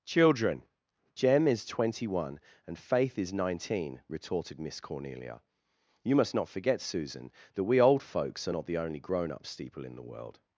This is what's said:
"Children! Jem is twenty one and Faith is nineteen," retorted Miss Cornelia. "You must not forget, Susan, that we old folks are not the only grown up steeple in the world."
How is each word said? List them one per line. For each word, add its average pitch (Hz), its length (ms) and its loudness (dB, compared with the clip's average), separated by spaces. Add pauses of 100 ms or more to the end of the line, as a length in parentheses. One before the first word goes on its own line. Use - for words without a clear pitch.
"Children! 113 580 4 (520)
Jem 139 320 6
is 120 180 2
twenty 113 420 -2
one 78 320 -4 (260)
and 87 140 -10
Faith 131 380 0
is 92 140 -4
nineteen," 90 760 -4
retorted 78 520 -6
Miss 76 200 -8
Cornelia. 64 640 -10 (640)
"You 131 120 2
must 131 180 4
not 101 160 0
forget, 101 320 0
Susan, 69 500 -6 (220)
that 95 120 -2
we 123 140 4
old 135 220 8
folks - 460 -4
are 92 60 -2
not 82 160 -4
the 85 120 -2
only 80 220 -4
grown 87 320 -2
up - 120 -12
steeple 67 400 -12
in 62 120 -12
the 60 60 -14
world." 58 380 -14 (160)